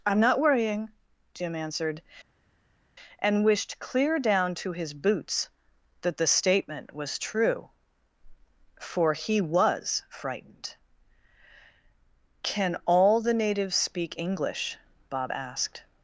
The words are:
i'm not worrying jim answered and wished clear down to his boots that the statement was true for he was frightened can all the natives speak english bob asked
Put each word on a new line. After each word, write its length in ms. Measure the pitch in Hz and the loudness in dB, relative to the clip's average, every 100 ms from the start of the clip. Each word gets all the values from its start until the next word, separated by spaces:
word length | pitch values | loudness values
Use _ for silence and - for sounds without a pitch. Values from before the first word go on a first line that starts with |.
i'm 140 | - 202 | 2 4
not 200 | 226 254 | 4 4
worrying 500 | 302 262 220 208 220 _ _ _ _ | 4 4 2 -2 -6 _ _ _ _
jim 200 | - 175 | -8 -6
answered 460 | 165 156 151 160 156 _ - - _ _ _ _ _ _ - - - | -4 -6 -4 -4 -4 _ -20 -20 _ _ _ _ _ _ -20 -20 -4
and 260 | 208 208 | 0 2
wished 340 | 214 208 - - | 2 2 -2 -12
clear 400 | - 254 294 320 | -4 0 2 2
down 360 | 233 196 180 175 | 2 2 0 -4
to 160 | 190 | -6
his 200 | 170 160 | -6 -8
boots 560 | 147 190 196 - - - _ _ _ _ _ | -2 0 0 -2 -6 -6 _ _ _ _ _
that 160 | 180 - | -4 0
the 80 | 165 | 0
statement 680 | - 185 190 - 147 104 | 2 2 2 0 -12 -10
was 260 | 147 143 - | -10 -8 -8
true 520 | - 220 220 135 - _ _ _ _ _ - - _ _ - _ | -6 0 0 0 -8 _ _ _ _ _ -20 -20 _ _ -20 _
for 360 | - - 160 | -6 2 2
he 260 | 151 - 214 | 2 0 0
was 600 | 160 170 208 113 - - _ | 2 4 4 2 -4 -6 _
frightened 680 | - 135 127 - - - - _ _ _ _ _ _ - - - _ _ _ _ _ _ _ | -10 -8 -8 -12 -16 -16 -16 _ _ _ _ _ _ -20 -20 -20 _ _ _ _ _ _ _
can 340 | - 208 190 175 - | -6 0 0 0 4
all 340 | 180 196 226 | 6 8 6
the 120 | 220 | 2
natives 420 | 233 214 202 196 - | 2 2 0 0 -2
speak 420 | - 180 170 - | -2 -4 -6 -4
english 580 | 170 185 139 - - - _ _ _ | -4 -2 -2 -4 -8 -10 _ _ _
bob 240 | 131 127 | -6 -4
asked 540 | 131 127 131 - - _ _ | -4 -6 -6 -8 -8 _ _